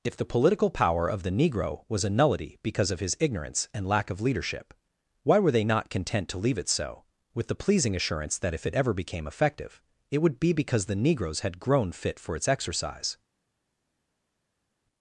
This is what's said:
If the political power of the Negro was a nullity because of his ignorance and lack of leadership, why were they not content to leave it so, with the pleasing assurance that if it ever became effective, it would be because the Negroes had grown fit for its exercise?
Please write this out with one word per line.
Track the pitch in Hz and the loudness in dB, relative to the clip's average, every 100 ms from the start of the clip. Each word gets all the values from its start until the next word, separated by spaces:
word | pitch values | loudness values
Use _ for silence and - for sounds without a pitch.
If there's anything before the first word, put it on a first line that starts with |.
If | 120 - | -6 -6
the | |
political | 117 120 147 208 202 | -2 4 4 4 0
power | - 98 85 85 | 2 2 4 0
of | 101 | 0
the | 90 | -2
Negro | 98 165 107 82 76 _ | 2 2 2 -2 -6 _
was | 107 | -2
a | 101 | 0
nullity | 104 147 87 76 - | 4 4 2 -4 -6
because | 113 - 101 | -4 0 0
of | 90 | 0
his | 92 - | -4 0
ignorance | 160 98 67 - - | 0 -2 -4 -6 -6
and | 113 92 | -6 0
lack | 104 - | 0 0
of | 92 | -2
leadership, | 117 110 - - - - _ _ _ _ | 0 0 -4 -8 -12 -20 _ _ _ _
why | 135 196 | 4 4
were | 180 | 6
they | 120 | 4
not | 107 110 - | 4 2 0
content | 107 87 107 87 | -4 0 -2 -2
to | 92 | -2
leave | 113 113 | 0 0
it | - | -2
so, | - 69 55 _ _ _ | -2 -4 -8 _ _ _
with | 117 - | -6 -4
the | - | -2
pleasing | - 202 120 | 2 4 2
assurance | 92 - 80 76 - | 0 -2 -4 -4 -4
that | 92 | -2
if | 78 | -2
it | - | -2
ever | 127 131 | 0 0
became | 92 87 87 76 | 0 -4 -8 -8
effective, | - 151 - - - _ _ _ | 0 0 0 -14 -16 _ _ _
it | 143 | 0
would | 165 127 | 0 2
be | 165 | 0
because | 151 135 117 92 | 2 0 0 0
the | |
Negroes | 98 131 147 82 78 | 0 2 2 -2 -4
had | 98 87 | -6 -4
grown | 123 139 92 | 0 2 2
fit | - 92 - | -2 -6 -4
for | - | -6
its | 78 - | -4 -2
exercise? | 135 - 82 76 71 - - _ _ _ _ _ _ _ _ _ _ _ _ _ _ _ _ _ _ | -2 -2 -4 -6 -6 -8 -10 _ _ _ _ _ _ _ _ _ _ _ _ _ _ _ _ _ _